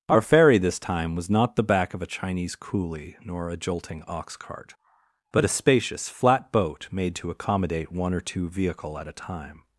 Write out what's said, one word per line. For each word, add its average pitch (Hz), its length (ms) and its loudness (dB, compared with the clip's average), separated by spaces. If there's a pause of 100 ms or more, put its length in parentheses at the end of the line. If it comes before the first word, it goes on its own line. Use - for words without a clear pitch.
Our 110 120 6
ferry 151 380 8
this 90 220 0
time 85 340 -2
was 87 160 -4
not 113 260 2
the 113 80 2
back 95 300 2
of 90 80 -8
a 87 60 -8
Chinese 90 480 -6
coolie 85 680 -6
nor 87 260 -8
a 85 60 -6
jolting 85 520 -6
ox 85 280 -10
cart, - 380 -16 (580)
but 107 140 4
a - 20 0
spacious - 640 2
flat - 420 2
boat 92 380 0
made 92 260 -2
to 87 140 -8
accommodate 82 640 -2
one 90 220 -2
or 87 60 -2
two 90 300 -6
vehicle 87 480 -4
at 78 100 -12
a 76 40 -14
time. 78 500 -12 (160)